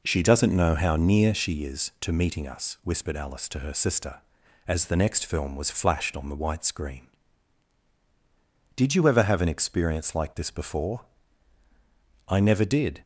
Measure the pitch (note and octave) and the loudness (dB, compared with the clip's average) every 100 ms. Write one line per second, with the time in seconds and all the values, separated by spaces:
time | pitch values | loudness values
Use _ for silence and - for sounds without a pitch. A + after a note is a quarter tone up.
0 | - F#2 F2+ A#2 A2 F2+ E2+ D2+ E2+ D#2 | 0 2 4 6 4 4 4 2 2 2
1 | E2+ G#2 A2 G#2 - D2+ C#2+ C2+ - _ | 4 4 4 0 -4 -4 -6 -8 -10 _
2 | - E2 F2 D#2+ C#2 B1 - - F2 E2+ | -4 0 0 -2 -10 -10 -12 -8 -4 -4
3 | - D2 C#2+ C2+ - - C#2+ - F#2+ - | -4 -8 -8 -10 -10 -8 -6 -2 -2 -2
4 | - - _ _ _ _ - F2 - E2+ | -8 -14 _ _ _ _ -4 -4 0 2
5 | G#2 - - D#2+ C#2+ C#2 C#2+ - F#2+ D#2 | 2 0 -4 -4 -4 -6 -8 0 0 0
6 | - D#2+ C#2 C#2+ D#2 D#2+ - - D2 C2 | -4 -8 -10 -6 -4 -4 -6 -8 -10 -10
7 | _ _ _ _ _ _ _ _ _ _ | _ _ _ _ _ _ _ _ _ _
8 | _ _ _ _ _ _ _ - C3+ F3+ | _ _ _ _ _ _ _ 0 2 4
9 | D#3 A#2+ G#2 F#2+ E2+ D2 - - E2+ D#2+ | 6 6 4 2 2 0 -4 0 0 -2
10 | - D#2+ D#2 - D#2 - - D#2 E2 A#2+ | -4 -4 -4 -6 -8 -8 -6 -4 -4 -6
11 | - _ _ _ _ _ _ _ _ _ | -12 _ _ _ _ _ _ _ _ _
12 | _ _ - F#2+ G#2 G2+ G2+ C#3+ A2 C#2+ | _ _ 0 4 4 4 2 2 0 -4